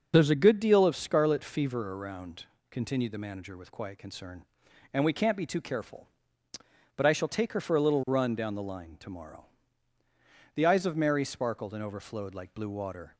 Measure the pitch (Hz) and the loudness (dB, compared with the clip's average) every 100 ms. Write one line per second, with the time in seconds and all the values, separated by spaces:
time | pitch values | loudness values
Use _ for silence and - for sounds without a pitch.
0 | _ 165 147 147 196 214 214 202 185 135 | _ 6 6 8 6 6 6 8 6 2
1 | - 160 151 147 - - 143 123 101 95 | 0 2 2 0 -2 -2 -2 -2 -6 -6
2 | 98 95 90 85 - _ _ - 113 135 | -8 -10 -12 -14 -20 _ _ -6 -4 -2
3 | 120 104 104 98 90 90 87 - 101 101 | -2 -4 -8 -10 -12 -16 -14 -10 -10 -10
4 | 98 - 92 90 - _ _ - - 139 | -16 -14 -14 -16 -20 _ _ -20 -6 0
5 | 156 151 220 196 170 170 - 123 - - | 0 2 0 0 -4 -6 -4 -8 -8 -18
6 | - _ _ _ _ - _ _ _ - | -20 _ _ _ _ -20 _ _ _ 0
7 | 143 156 156 - 226 202 - 160 151 147 | 2 2 -2 -2 -2 -4 0 2 4 2
8 | 131 135 127 113 110 101 98 95 80 80 | 2 0 0 -2 -4 -4 -6 -8 -12 -16
9 | 104 87 78 67 - _ _ _ _ _ | -14 -12 -14 -18 -20 _ _ _ _ _
10 | _ _ _ - - - 165 190 185 156 | _ _ _ -20 -10 2 4 4 2 0
11 | 151 147 135 - 120 110 107 107 107 98 | 2 2 -2 -2 -4 -4 -8 -6 -8 -8
12 | - 110 98 95 92 - 107 101 98 90 | -10 -8 -8 -10 -14 -8 -6 -4 -6 -8
13 | 82 | -14